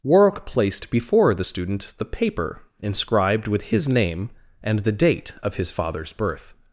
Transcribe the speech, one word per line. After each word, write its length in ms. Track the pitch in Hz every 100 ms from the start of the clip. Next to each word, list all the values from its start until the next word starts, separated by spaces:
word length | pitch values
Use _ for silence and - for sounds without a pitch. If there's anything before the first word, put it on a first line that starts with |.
Warwick 440 | 131 180 202 202 -
placed 420 | 131 101 - -
before 460 | 117 117 214 175
the 80 | 92
student 540 | 92 - 90 98 - -
the 80 |
paper 560 | 110 - 233 - 80 - - _
inscribed 720 | 104 101 - 110 95 110 110
with 140 | 104
his 260 | - 196 147
name 400 | 127 92 82 107 - - _
and 180 | 107 107
the 120 | 104
date 400 | 104 170 113 - -
of 140 | 104 -
his 140 | 90
father's 420 | - 82 82 78
birth. 420 | - 101 73 - _ _